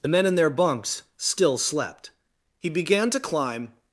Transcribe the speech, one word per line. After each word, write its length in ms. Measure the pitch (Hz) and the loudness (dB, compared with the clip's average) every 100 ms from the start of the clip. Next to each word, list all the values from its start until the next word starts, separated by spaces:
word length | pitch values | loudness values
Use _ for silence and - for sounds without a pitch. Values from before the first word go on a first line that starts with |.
The 60 | 143 | 2
men 180 | 180 | 2
in 100 | 190 | 4
their 140 | 180 160 | 4 2
bunks 540 | 135 175 123 - - _ _ | 4 0 0 -6 -10 _ _
still 400 | - - 170 127 | -6 2 2 2
slept. 540 | - 151 101 - - _ _ _ _ _ | -2 -4 -6 -10 -20 _ _ _ _ _
He 80 | 175 | -4
began 420 | 165 165 202 233 | -4 0 2 2
to 80 | 262 | -2
climb... 540 | - 156 131 117 117 _ _ | -2 -2 -2 -4 -10 _ _